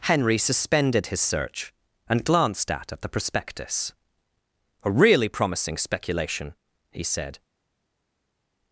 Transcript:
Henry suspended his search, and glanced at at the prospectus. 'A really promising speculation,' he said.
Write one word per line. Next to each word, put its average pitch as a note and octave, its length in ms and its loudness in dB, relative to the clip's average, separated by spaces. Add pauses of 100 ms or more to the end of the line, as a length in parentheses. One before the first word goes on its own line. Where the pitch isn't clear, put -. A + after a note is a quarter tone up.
Henry A#2+ 340 4
suspended C3+ 680 2
his F2 140 -4
search, - 520 -4 (360)
and A2+ 160 0
glanced D#3 460 2
at C#2+ 200 -6
at - 100 -12
the - 80 -8
prospectus. - 840 -6 (880)
'A - 80 0
really C3 400 6
promising E2+ 480 -2
speculation,' D#2+ 800 -4 (340)
he F2 140 -10
said. C#2 340 -6 (1300)